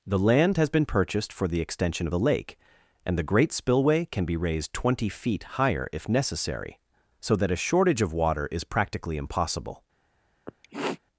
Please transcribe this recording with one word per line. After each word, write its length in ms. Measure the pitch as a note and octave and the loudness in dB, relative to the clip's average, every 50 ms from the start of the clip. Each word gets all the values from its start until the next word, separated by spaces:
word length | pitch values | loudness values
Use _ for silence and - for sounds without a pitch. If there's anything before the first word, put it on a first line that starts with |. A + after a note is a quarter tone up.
| _ | _
The 140 | - G2+ F#2+ | 0 0 2
land 380 | F#2+ A2 A#2+ C#3 E3 F#3 G3 | 4 6 6 6 4 4 2
has 140 | D#3+ D#3 C#3+ | 2 0 2
been 160 | - D#3+ D3+ | 2 0 0
purchased 440 | - - G2+ F2+ - - G#2 G#2+ - | 2 2 0 2 2 0 -4 -4 -4
for 160 | - - G2 | -6 -4 -2
the 140 | F2 E2+ E2 | -2 0 -2
extension 460 | D#2+ - - - F#2+ E2+ E2 - F2 | -2 -4 -2 -2 -2 -2 -2 -2 -4
of 60 | D#2+ | -2
the 100 | E2+ F2 | 0 0
lake 360 | G#2+ D3 B2 A1+ - - - _ _ _ _ _ _ _ _ _ _ | 2 2 0 0 -2 -8 -18 _ _ _ _ _ _ _ _ _ _
and 140 | - F2+ E2 | -2 -2 -2
the 60 | D#2+ | 0
great 280 | D2 F#2+ G#2+ D3 - | 2 4 4 4 2
spillway 520 | - - - - B2 C3 C3+ D3 D#3 E3 F3 | 0 -4 0 2 2 4 4 4 2 2 0
can 200 | _ - G#2 F2+ | _ -2 -2 0
be 120 | E2 E2+ | 0 0
raised 360 | D#2+ F2 E2+ D#2+ D#2+ D2+ - | 0 0 0 -2 -2 -4 -6
twenty 360 | - - - B2 B2+ - A#2 G2 | -8 -2 0 0 0 0 -2 -4
feet 340 | - - - B2+ G#2 D#2 - - - - | -4 -4 -2 -2 -2 -2 -4 -8 -2 0
higher 300 | C3 C3+ F2+ C2+ - - | 0 0 0 -2 -4 -6
if 160 | - D#2 - - | -8 -8 -2 0
necessary 720 | A2 C3+ C3+ - - D#2 - F2 C#2 A1 G1+ G1+ - _ _ _ _ _ _ _ _ _ | 0 0 0 0 -4 -4 -4 -6 -6 -6 -8 -12 -14 _ _ _ _ _ _ _ _ _
so 160 | - - A2+ | 0 0 2
that 160 | F2+ G2 F2 | 2 2 0
a 60 | F2+ | 0
shortage 460 | E2+ - - - F3+ F#3+ F#3 D3+ A2+ | -2 0 2 2 4 4 4 4 2
of 100 | A2 D#2+ | 0 0
water 340 | D#2+ E2 E2 D#2+ D#2 D2+ D2 - | 2 2 2 2 2 0 -2 -4
is 120 | - E2+ | -4 -6
practically 540 | - _ - A2+ G2+ - - - - F2 D#2 | -6 _ 0 0 0 0 -4 -8 -6 -6 -6
impossible. 680 | D2 C#2+ - - F#2 E2+ - - - - - - - _ _ _ _ _ _ _ _ _ _ _ _ _ - _ _ - _ - C#4+ - - - - _ _ _ | -6 -6 -4 -2 -2 -2 -2 -4 -8 -8 -10 -12 -14 _ _ _ _ _ _ _ _ _ _ _ _ _ -18 _ _ -20 _ -10 -6 -6 -6 -6 -6 _ _ _